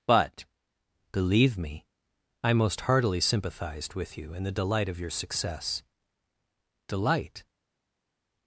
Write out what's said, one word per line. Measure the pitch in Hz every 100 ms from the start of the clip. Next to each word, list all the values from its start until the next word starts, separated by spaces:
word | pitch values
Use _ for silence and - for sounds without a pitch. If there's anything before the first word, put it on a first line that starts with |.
| -
'But, | 113 73 - - _ _ _ _ _ _
believe | 98 92 104 131 98
me, | 76 - _ _ _ _ _ _
I | 117
most | 117 110 -
heartily | - 131 120 90
sympathized | - 110 95 - 85 78 -
with | 95 82 -
you | 78
in | 87
the | 95
delight | 98 95 110 98
of | 87
your | 87
success.' | - - - 95 80 - - _ _ _ _ _ _ _ _ _ _ -
'Delight?' | 98 113 160 78 - - _ _ _ _ _ _ _ _ _